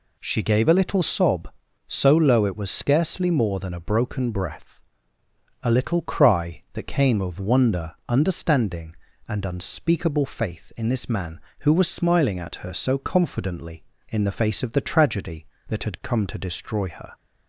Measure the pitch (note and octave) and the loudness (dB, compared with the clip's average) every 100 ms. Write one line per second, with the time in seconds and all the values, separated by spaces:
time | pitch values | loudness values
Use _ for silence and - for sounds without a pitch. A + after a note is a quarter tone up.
0 | _ _ - - G2 G#2+ A2+ F3+ F#3 G3 | _ _ -4 -2 0 2 4 2 2 2
1 | E3+ - E3+ F2+ - - _ _ _ - | 2 4 2 0 -6 -18 _ _ _ 4
2 | C#3 D#3+ D3+ A#2+ G2+ G2 G2 - - D3 | 6 6 4 4 2 -2 0 2 2 2
3 | E3 - F3+ E3 G#2+ F#2+ F#2 F2 - G#2+ | 2 0 0 0 0 -2 -6 -8 -2 0
4 | B2 - B2 G#2 E2+ - - - _ _ | 0 -2 -2 -2 -4 -6 -20 -20 _ _
5 | _ _ _ _ _ _ B2 B2 - E3+ | _ _ _ _ _ _ 0 0 2 -4
6 | - - C3+ F2+ E2+ D#2+ _ - - - | -2 4 4 4 -2 -12 _ -12 -4 0
7 | C#3 G#2+ F#2 E2+ G2 C3 B2 F2+ E2 - | 2 2 -2 -4 0 2 2 0 -6 -14
8 | - B2 E3 - - C#3 G#2+ E2+ D#2+ - | -2 0 2 0 2 0 0 -6 -12 -18
9 | - _ - G#2 F#2+ F2+ - - - E3+ | -20 _ -8 -6 -4 0 2 2 0 0
10 | D#3+ D3 C#3 - G2 F2 - - A2+ B2+ | 0 -2 -4 -4 -6 -6 -16 -4 -2 0
11 | - G#2+ E2+ E2 - _ C#3+ D#3+ F#3 - | 0 -2 -4 -12 -20 _ 0 4 4 2
12 | F3 F3 B2+ F#2 F2 - F#2+ F#2 - C3+ | 2 2 2 -2 -8 -10 -6 -2 0 -2
13 | - F#3 F3 - F#2 E2+ E2 E2 - _ | 0 0 0 -2 -6 -6 -10 -14 -18 _
14 | _ A2 G2+ - G#2+ - A#2 C3+ - - | _ -2 -2 0 0 2 0 -2 0 2
15 | D3 G2+ E2 D#2+ - _ - A2 - - | 2 0 -8 -12 -14 _ -6 -4 -4 -6
16 | - A#2 G2+ F#2 F2+ - - G#2+ F#2 - | -4 -2 -2 -4 0 -2 0 -4 -4 -8
17 | - - _ _ | -18 -18 _ _